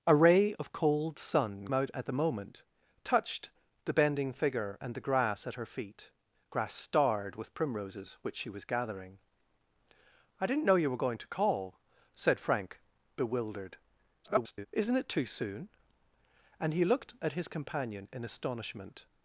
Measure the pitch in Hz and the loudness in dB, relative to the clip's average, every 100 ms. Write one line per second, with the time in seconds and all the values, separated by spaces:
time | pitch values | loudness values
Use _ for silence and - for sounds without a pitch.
0 | - 151 165 185 208 - - - 156 151 | 6 8 10 8 4 -2 -8 0 2 2
1 | 160 147 - 160 110 98 101 131 135 139 | -2 -6 0 2 2 -4 -2 0 0 -4
2 | - 131 160 110 92 - _ _ _ _ | -4 0 0 -2 -8 -16 _ _ _ _
3 | - - - - - _ _ _ - 147 | 2 2 2 -10 -10 _ _ _ 0 4
4 | 147 143 135 123 147 123 101 98 127 120 | 4 2 -2 0 0 0 -4 -6 -8 -6
5 | 139 131 117 101 127 123 110 - 104 - | 2 2 2 0 -6 -8 -8 -8 -8 -12
6 | - _ _ _ _ 131 107 - - 160 | -20 _ _ _ _ -2 -2 -6 0 4
7 | 135 104 101 98 110 - 156 110 98 101 | 4 2 -2 -8 -10 -4 -2 -2 -4 -8
8 | 95 - 123 - 120 98 - 120 117 95 | -12 -6 -6 -6 -8 -10 -2 -2 -2 -6
9 | 92 101 _ _ _ _ _ _ _ - | -12 -18 _ _ _ _ _ _ _ -20
10 | _ _ _ _ 190 277 285 185 151 127 | _ _ _ _ 0 2 4 4 4 0
11 | 135 117 - - 208 117 95 _ _ _ | -2 -2 -8 0 0 0 -4 _ _ _
12 | _ - - 131 - 117 95 - _ _ | _ 0 2 2 2 0 0 -14 _ _
13 | _ - 120 123 110 101 95 - _ _ | _ -4 -2 0 -4 -6 -10 -14 _ _
14 | _ _ - 208 - - 101 - 214 254 | _ _ -2 -2 -2 -12 -4 -2 2 0
15 | - 160 123 - 107 101 196 _ _ _ | 0 -4 -4 -4 -6 -6 -12 _ _ _
16 | _ _ _ _ _ _ 156 160 175 254 | _ _ _ _ _ _ -2 2 2 2
17 | - - 160 147 165 160 143 151 123 101 | 0 -6 -4 -4 -6 -6 -4 -4 -4 -6
18 | 98 131 117 - 135 117 - 107 95 - | -8 -10 -10 -6 -6 -4 -8 -10 -12 -16
19 | - _ | -20 _